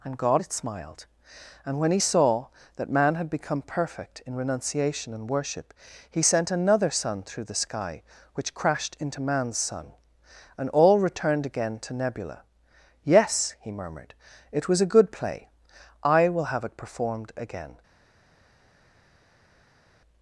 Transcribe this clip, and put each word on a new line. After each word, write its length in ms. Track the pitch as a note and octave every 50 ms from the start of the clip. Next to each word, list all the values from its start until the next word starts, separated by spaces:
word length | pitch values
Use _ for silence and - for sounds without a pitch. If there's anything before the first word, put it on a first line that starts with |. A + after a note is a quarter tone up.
| -
And 140 | C3+ C3
God 240 | B2+ B2+ A#2+ B2+ D#3
had 140 | - - -
smiled; 540 | - - A#2+ G#2 F#2+ D2 D#2 D#2+ - - _ _ _ _ - - - - - - - _
and 140 | C#3+ C3+ C#3+
when 120 | D#3+ D#3+
he 80 | F3+
saw 500 | G3 F#3 - - F3+ D3 B2 A2+ A#2 C3+ - _ - - - _
that 140 | - B2 -
Man 260 | C3+ C#3 C#3+ D3 D#3+
had 140 | E3+ F3 D#3
become 320 | D#3 D3 - - D#3 C#3
perfect 600 | - - - F3+ E3+ D#3 - - F2 _ _ - -
in 80 | B2+ B2+
renunciation 760 | B2+ B2+ C3+ C3 B2+ - - - D3 C#3+ D3 D3 - - A#2+ A2+
and 160 | A2 A2 A2
worship, 440 | C3+ C#3+ C#3+ - - - - _ - _ - - - - - _
he 120 | - E3
sent 300 | D#3 - - E3+ E3+ -
another 400 | F#3+ F3 F3+ G3 G#3+ G#3+ G3+ D#3
sun 320 | - - - A#2+ G#2 G2 F#2+
through 220 | - - - A2
the 100 | - G#2
sky, 480 | - - _ - A2 G2+ F2 D#2 - _ _ - - - _ _
which 200 | - C3+ - _
crashed 440 | - - E3+ D3+ - - - - _
into 220 | D3+ C#3+ - C#3+
Man's 360 | C3+ C3+ C#3+ C3+ B2+ A#2+ A2+
sun; 360 | - - - A2 F2 D#2 - - _ _ _ _ _ _ _ - - - - _
and 120 | - C3+ C3
all 280 | - D3+ D#3+ F#3 G3+ G#3
returned 460 | F#3+ F3 - - - D#3 D3+ D3 C#3+
again 340 | C3 - C3 A2+ A2 A2 A2
to 140 | - - C3
nebula. 500 | B2 B2+ B2+ A#2 - F#2+ D#2 B1 - _ _ _ _ _ _ _ _ _ _ _ _ _
"'Yes,' 520 | C#3 D#3+ G#3 G#3+ - - - - - - _
he 100 | - A2
murmured, 420 | G#2 G2+ F#2 E2+ D#2+ D2 C2 _ - _ _ - - - _ _
'it 160 | - D3 -
was 140 | - F3+ F3
a 40 | G3
good 260 | F3 - A3 G#3 -
play; 380 | - - C3 G2+ C#2+ - - _ _ _ _ _ _ - - - _ _ -
I 260 | C#3+ D#3 E3 E3+ F3
will 160 | F3 E3+ D3+
have 200 | B2+ C3+ A#2+ A2+
it 120 | - _
performed 540 | - B2 - - - A#2+ A#2 A2+ A2+ A2 G#2+ -
again.'" 400 | - A#2 - - F2+ D#2 C#2 B1 _ _ _ _ _ _ _ _ _ _ _ _ _ _ _ _ _ _ _ _ _ _ _ _ _ _ _ _ _ _ _ _ _ _ _ _ _ _ _ _ _ _ _ _ _ _ _ _ _